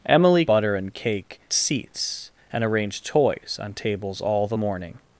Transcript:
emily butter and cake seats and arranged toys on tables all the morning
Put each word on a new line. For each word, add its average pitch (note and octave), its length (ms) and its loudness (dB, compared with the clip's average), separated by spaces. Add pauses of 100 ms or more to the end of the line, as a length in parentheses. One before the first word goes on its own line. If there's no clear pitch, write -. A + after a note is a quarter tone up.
emily F3 400 6
butter G#2+ 300 4
and F#2+ 180 -4
cake - 460 -4 (120)
seats - 760 -4 (220)
and A#2 120 0
arranged G#2+ 400 -2
toys - 580 0
on G#2 100 -10
tables G2 480 -6
all G#2 260 0
the A2 120 -2
morning G2 440 -4 (200)